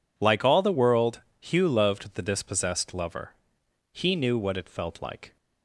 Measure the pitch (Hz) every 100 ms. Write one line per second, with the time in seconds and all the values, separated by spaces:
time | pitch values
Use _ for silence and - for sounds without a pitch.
0 | _ _ 101 107 127 165 202 160 123 120
1 | 117 - _ _ - 170 185 113 104 101
2 | 104 - 92 98 - 98 92 90 - 90
3 | 85 - - _ _ _ _ _ _ -
4 | 175 185 123 120 98 95 - - 85 -
5 | 65 - - _ _ _